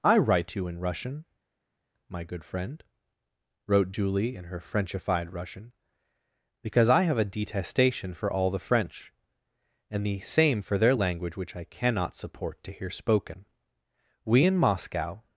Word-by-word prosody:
"I - - +7
write 90 0 +3
you 95 -3 -3
in 85 0 -8
Russian, 125 - -5 0.8
my 85 -1 -7
good 85 -1 -9
friend," 95 - -7 0.9
wrote 100 -2 +4
Julie 100 +4 -1
in 90 - -12
her 90 0 -8
Frenchified 90 -2 -2
Russian, 95 +6 -10 0.9
"because 115 +1 +4
I 125 - +7
have 160 -9 +1
a 110 - +3
detestation 105 +1 0
for 100 +4 -3
all 95 -1 +1
the 95 - -2
French, - - -1 0.8
and 105 -1 -3
the 100 -1 -2
same 145 -1 +3
for 100 0 -1
their 115 +5 +6
language 90 -6 -1
which 90 -2 -7
I 85 - -8
cannot 110 -7 -1
support - - -8
to 95 - -9
hear 95 -2 -8
spoken... 100 -1 -1 0.8
We 125 +8 +6
in 190 0 +4
Moscow 95 - 0
100 Hz, 150 wpm, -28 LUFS, 90-110 Hz, 0.9 s, I